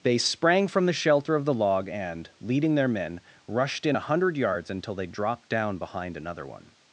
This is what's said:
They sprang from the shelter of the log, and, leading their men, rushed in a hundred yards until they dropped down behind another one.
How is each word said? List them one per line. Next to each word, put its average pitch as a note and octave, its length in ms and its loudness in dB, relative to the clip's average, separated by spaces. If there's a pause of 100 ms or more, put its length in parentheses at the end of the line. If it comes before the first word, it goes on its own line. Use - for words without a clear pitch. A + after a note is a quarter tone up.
They B2 140 4
sprang F3+ 500 2
from F3+ 200 2
the F3 60 2
shelter D3 420 2
of C#3+ 100 0
the D3 80 2
log, G2 340 2
and, E2+ 420 -6 (100)
leading C#3+ 360 2
their C3+ 120 4
men, F2 340 -2 (260)
rushed B2+ 380 -2
in D3 100 2
a A2+ 60 2
hundred E3 380 0
yards F#2+ 340 0
until F#2+ 240 -6
they F#2 120 -4
dropped G#2 420 -4
down G#2+ 300 -2
behind F2+ 380 -8
another D#2+ 300 -10
one. G#1 240 -16 (220)